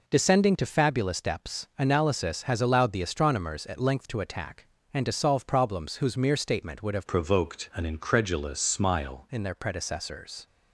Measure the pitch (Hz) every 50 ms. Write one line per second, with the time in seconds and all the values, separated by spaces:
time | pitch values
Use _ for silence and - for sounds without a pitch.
0 | _ _ - 139 - - 185 196 202 202 190 - 127 - - - 151 151 127 120
1 | 101 92 87 - - 95 80 - _ - - - - _ _ - 139 135 139 147
2 | 156 151 135 - - 85 80 - - - 127 104 123 123 127 127 127 113 95 98
3 | 87 - - - 156 151 135 104 85 80 76 76 - - 92 - 127 135 135 131
4 | - - - 110 92 - - 90 78 - - - - _ _ _ _ _ - 143
5 | 123 113 101 - - 151 139 127 - - - 131 127 107 101 87 80 - - -
6 | 147 127 - 131 127 139 147 139 - - 123 101 - 85 76 - 107 104 101 98
7 | - - - 92 82 78 101 95 82 - - - - - - - 82 82 78 80
8 | - - - 120 110 92 90 76 73 73 71 - - - - - 98 95 90 80
9 | 71 67 67 67 - _ - 113 101 95 90 _ - 110 90 92 - - - 80
10 | - - 71 - - - - - - _ _ _ _ _